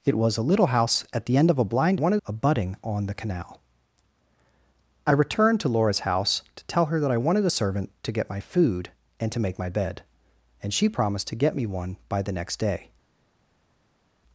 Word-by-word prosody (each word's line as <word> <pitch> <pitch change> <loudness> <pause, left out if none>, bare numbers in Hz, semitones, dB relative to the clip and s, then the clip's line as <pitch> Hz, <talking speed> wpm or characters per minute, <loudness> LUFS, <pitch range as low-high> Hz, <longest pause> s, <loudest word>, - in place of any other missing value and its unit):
It 140 -5 +2
was 115 -1 +2
a 110 - -1
little 185 - +4
house 120 -3 +3
at 120 -1 -4
the 125 +2 +3
end 165 +5 +6
of 150 - -2
a 125 - +4
blind 160 - +2
wanted 190 +4 +2
abutting 110 -3 -1
on 105 -2 -3
the 100 - -5
canal. 95 -4 -9 1.4
I 150 - +5
returned 215 +10 +4
to - - 0
Laura's 110 -4 +2
house 95 +3 +1
to - - -17
tell 170 -1 +2
her 160 +1 -1
that 140 -3 +1
I 120 - +2
wanted 175 - +2
a 175 - +4
servant 100 - 0
to - - -4
get - - -3
my 100 0 -6
food 110 - 0 0.3
and 110 -1 -3
to 120 - -3
make 95 -4 -3
my 90 - -4
bed, 90 - -4 0.6
and 100 - -5
she 210 - +3
promised 100 - -1
to - - -5
get 145 +6 +1
me 130 -5 -2
one 95 -2 -7
by 100 0 -1
the 100 - -5
next 85 -2 -4
day. - - -3
115 Hz, 205 wpm, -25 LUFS, 100-155 Hz, 1.4 s, end